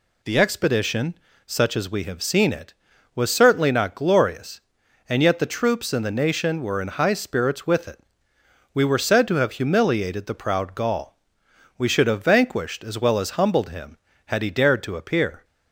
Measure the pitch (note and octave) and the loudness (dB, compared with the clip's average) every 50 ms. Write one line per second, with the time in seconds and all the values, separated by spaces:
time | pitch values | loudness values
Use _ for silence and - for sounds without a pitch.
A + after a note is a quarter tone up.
0 | _ _ _ _ _ A2 G#2+ C3+ G3+ G3 - - - D#3+ B2 G#2+ G#2 - - A2 | _ _ _ _ _ -2 2 2 2 2 0 -2 0 2 2 0 0 -2 -2 -2
1 | B2 E3 E3+ _ _ _ _ _ _ - - - A#2+ A#2 - G#2+ G2 F#2 G#2+ G#2 | -4 -4 -6 _ _ _ _ _ _ -8 0 0 0 0 0 -6 -2 0 -2 -2
2 | E2+ F2 F2+ E2 - - - F#3+ G#3+ D#3 F#2+ - D#2+ - _ _ _ _ _ _ | -2 -6 -8 -8 -8 -2 0 2 2 2 0 -4 -12 -20 _ _ _ _ _ _
3 | _ _ _ B2 A#2+ - - - A#3+ B3+ A3 F3 D#3+ C#3+ B2 A#2+ G#2 F#2 - - | _ _ _ -4 -2 -2 4 6 6 6 6 4 0 2 2 2 0 -2 -4 -4
4 | C#3 E3+ G3 G3 A#2 F#2 D#2+ - - - - - _ _ _ _ _ _ _ _ | 0 2 4 4 4 2 -2 -8 -16 -18 -20 -20 _ _ _ _ _ _ _ _
5 | _ - B2 B2+ D3 E3+ E3+ E3+ D#3 C#3+ - - A#3+ A#3 A#3+ A#3 - - - A#2+ | _ -4 0 4 4 4 4 2 -2 -4 -4 -2 0 0 0 -2 -4 -4 -4 -4
6 | A2 G#2 G2+ A#2+ D3 D#3+ D#3 - - E3 D#3+ D#3+ C3 G2+ G2 G2 F#2+ F#2+ - - | -2 -4 -2 -2 -2 -2 -2 -2 -4 -4 -4 -4 -4 -4 -4 -4 -6 -6 -4 -2
7 | D3 F#3+ G#3 - - - - B2+ A#2+ C3 C#3 - - - E3+ E3 - - - _ | -2 -2 -2 -4 -6 -4 -2 -2 0 0 -2 -4 -2 -2 -2 -2 -2 -10 -20 _
8 | _ _ _ _ _ _ _ _ _ _ _ _ _ _ _ C3+ C#3 C#3 C3+ B2 | _ _ _ _ _ _ _ _ _ _ _ _ _ _ _ 0 2 2 2 0
9 | - - G3+ A#3 B3 - F#3 D3+ B2+ G#2+ - - C3 C#3 F3+ A3+ A#3 F3+ B2 G#2+ | 2 4 4 4 4 2 0 0 0 -2 -2 -4 -2 0 2 2 2 2 0 0
10 | F#2+ F2+ F#2 G#2 G2 - A2 - - G#2+ G2 F#2+ G2 F2+ F#2 - A2+ A#2 G#2 E2 | -2 -4 -6 -6 -8 -8 -10 -6 -4 -2 -2 -2 -2 -4 -6 -4 -2 -2 -2 -4
11 | C#2 - _ _ _ _ _ _ _ _ _ _ _ _ _ - B2 A#2 - - | -6 -10 _ _ _ _ _ _ _ _ _ _ _ _ _ -4 -2 0 2 4
12 | C3 A2+ A2 G2+ - E3 G3 A#3+ B3+ B3 - G#2+ E2 - - - - A2 G#2+ A2 | 4 2 2 0 2 4 4 4 4 2 -2 -8 -6 -6 -12 -12 -12 -12 -6 0
13 | A#2 A#2+ A2 G#2 F#2+ - - - F#3 G#3 F3+ D3 G2+ D#2+ E2 F2+ C#2+ D2 D#2+ _ | 0 2 2 2 -2 -2 0 0 0 2 2 0 -2 -2 -10 -14 -14 -16 -20 _
14 | _ _ _ _ _ - A2 G#2+ G#2+ G#2 E2+ - C3+ C#3+ C3+ A2 - - F2+ E2 | _ _ _ _ _ -6 -4 -4 -4 -4 0 2 2 2 2 2 -2 -8 -10 -10
15 | - - D#3+ E3+ D3 F#2+ - - _ _ _ _ _ _ | -8 -4 -2 -2 -2 -2 -6 -14 _ _ _ _ _ _